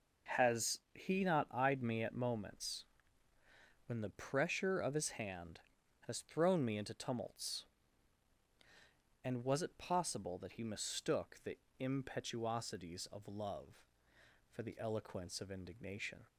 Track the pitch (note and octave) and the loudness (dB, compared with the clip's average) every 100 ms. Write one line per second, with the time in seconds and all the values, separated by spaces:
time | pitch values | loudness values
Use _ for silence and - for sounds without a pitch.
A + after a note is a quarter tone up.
0 | _ _ - - B2 A#2 - - _ - | _ _ -2 6 6 6 0 -2 _ -10
1 | - F#3+ F#3 D#3 - A#2+ C3+ C#3 A#2 A2+ | 0 2 4 4 2 4 4 4 2 2
2 | A2+ A2+ B2 A#2 F#2+ - - - - _ | 0 0 0 0 -4 -8 -8 -8 -12 _
3 | _ _ _ _ - - - _ - A#2 | _ _ _ _ -20 -20 -20 _ -6 -4
4 | G#2 - - C3+ E3 - F#3+ F#3+ B2 D3+ | -4 -6 0 4 4 2 2 2 2 0
5 | D3+ - G#2 F2+ E2+ D#2+ - _ _ _ | -2 -2 -4 -4 -8 -14 -20 _ _ _
6 | - A#2 - D3+ F3 F#3 A#2+ G#2+ G#2 A2 | -6 -6 -4 4 6 6 4 2 -2 -4
7 | - A#2+ - - - - - _ _ _ | -2 -2 -4 -8 -6 -6 -10 _ _ _
8 | _ _ _ _ _ _ - - - _ | _ _ _ _ _ _ -20 -20 -20 _
9 | _ _ C3 B2 B2 C#3+ F3 - - F3+ | _ _ -2 0 2 2 0 -6 2 2
10 | E3+ G#2+ F#2+ F2+ G2 - A2+ G2+ - - | 4 -2 -4 -4 -6 -4 -4 -2 -2 -2
11 | - B2+ - - G#2 - _ _ C3 C3+ | 2 2 2 -8 -8 -8 _ _ 0 0
12 | C3 - - A#2 A2+ A#2 - G2+ E2+ F2+ | -2 -4 -4 -2 0 0 -2 -6 -8 -8
13 | - G#2+ G#2 G2+ G#2 D#2 C#2+ - - _ | -8 -8 -8 -4 -4 -4 -8 -18 -20 _
14 | _ - - - _ - G#2+ - A2 A2 | _ -20 -20 -20 _ -8 -8 -4 -2 -2
15 | - G2+ F2+ - G2 F#2+ F2+ G#2+ F#2+ G2+ | -2 -6 -6 -6 -6 -6 -8 -10 -8 -6
16 | - - - | -6 -8 -18